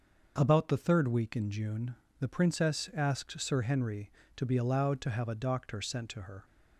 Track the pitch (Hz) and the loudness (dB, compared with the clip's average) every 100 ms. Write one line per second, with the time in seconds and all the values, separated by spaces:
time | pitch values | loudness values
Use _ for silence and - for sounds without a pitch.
0 | _ _ _ - 131 156 - 139 - 170 | _ _ _ 0 6 6 6 0 4 4
1 | 131 117 113 123 107 101 107 110 123 120 | 4 2 0 -2 -2 -2 -4 -4 -6 -8
2 | _ _ 131 - 175 - 160 147 - 175 | _ _ -6 2 2 4 0 0 -6 -2
3 | 143 135 - 151 - 135 113 139 120 104 | 0 0 -6 -10 -2 0 0 0 0 -4
4 | 101 - - - 123 123 120 131 139 139 | -10 -16 -20 -6 0 0 2 2 2 0
5 | 139 110 113 110 131 127 - 104 - 127 | -2 -2 -4 -2 -2 -2 -4 -8 -6 -8
6 | 113 110 92 98 - _ _ | -8 -10 -12 -14 -18 _ _